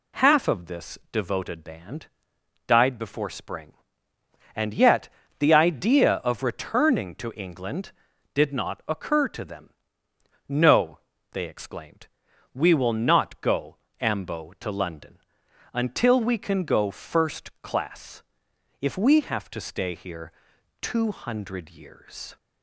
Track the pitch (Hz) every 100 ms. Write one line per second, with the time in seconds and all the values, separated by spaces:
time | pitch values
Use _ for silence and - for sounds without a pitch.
0 | _ - 269 302 - 98 85 85 - -
1 | _ 113 92 95 92 82 80 80 87 151
2 | - _ _ _ _ _ - 117 131 120
3 | 110 - 98 - - 85 76 _ _ _
4 | _ _ _ _ _ 113 107 110 240 120
5 | - _ _ _ 147 156 170 143 202 285
6 | 156 95 123 120 127 - - 233 311 202
7 | 95 82 117 107 95 85 92 151 - _
8 | _ _ _ - 143 135 90 98 - -
9 | - 302 277 - 87 76 80 _ _ _
10 | _ _ _ _ - 143 160 120 82 78
11 | _ _ _ 98 85 - - 90 76 -
12 | - _ _ _ _ 127 170 156 123 110
13 | 120 165 107 - 123 90 76 _ _ _
14 | 120 104 87 85 82 - 113 98 90 78
15 | - - _ _ _ _ _ 123 123 -
16 | 247 254 226 233 - 196 156 117 104 -
17 | - 165 160 - - _ - 104 78 -
18 | - - _ _ _ _ _ _ 139 -
19 | 226 302 - 117 - 110 - - 92 85
20 | 90 82 82 _ _ _ _ _ - 226
21 | 226 - - 107 95 95 80 80 76 -
22 | - - - - _ _